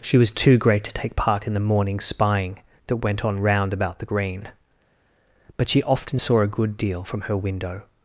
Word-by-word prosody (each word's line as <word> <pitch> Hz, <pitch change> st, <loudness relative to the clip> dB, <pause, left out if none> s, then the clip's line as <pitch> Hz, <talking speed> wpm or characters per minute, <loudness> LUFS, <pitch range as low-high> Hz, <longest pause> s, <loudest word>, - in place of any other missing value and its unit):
She 135 Hz, -, +2 dB
was 120 Hz, -4 st, +5 dB
too 130 Hz, +2 st, +6 dB
great 110 Hz, -3 st, +2 dB
to 115 Hz, -, -7 dB
take -, -, -7 dB
part 105 Hz, +1 st, -1 dB
in 110 Hz, -, -4 dB
the 100 Hz, -, -2 dB
morning 100 Hz, -1 st, 0 dB
spying 100 Hz, -2 st, +1 dB, 0.3 s
that 125 Hz, -, -1 dB
went 105 Hz, -1 st, -3 dB
on 105 Hz, -3 st, -2 dB
round 100 Hz, -1 st, +1 dB
about 95 Hz, -2 st, -4 dB
the 115 Hz, -, -10 dB
Green, 100 Hz, -1 st, -4 dB, 1.1 s
but 125 Hz, -, -1 dB
she 140 Hz, -, +4 dB
often 135 Hz, -1 st, -1 dB
saw 120 Hz, -4 st, +5 dB
a 100 Hz, -, +1 dB
good 105 Hz, 0 st, -3 dB
deal 95 Hz, -5 st, -4 dB
from 100 Hz, +2 st, -7 dB
her 105 Hz, -, -4 dB
window. 95 Hz, -1 st, -6 dB
105 Hz, 210 wpm, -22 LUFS, 100-115 Hz, 1.1 s, too